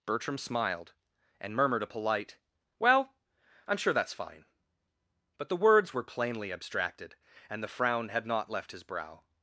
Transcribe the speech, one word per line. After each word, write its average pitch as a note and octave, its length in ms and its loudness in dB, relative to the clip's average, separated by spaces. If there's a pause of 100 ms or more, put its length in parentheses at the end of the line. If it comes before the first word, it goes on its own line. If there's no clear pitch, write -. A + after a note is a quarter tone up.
Bertram A#2 320 -2
smiled, G2+ 560 -2 (460)
and G#2 160 -8
murmured B2+ 280 2
a G#2 40 -4
polite G#2+ 500 -2 (420)
"Well, C4 340 4 (540)
I'm G#3 100 0
sure F#3+ 160 2
that's A#2 200 0
fine!"; E2 320 -12 (920)
but C#3+ 120 -8
the F3+ 80 0
words G#3 360 6
were B2 100 -2
plainly A2+ 480 -4
abstracted, F2 640 -4 (340)
and G#2+ 140 -6
the G#2+ 40 -6
frown A#2+ 420 0
had A2 180 -2
not A2+ 220 -2
left G#2 220 -6
his F2 120 -14
brow. D#2+ 400 -8 (200)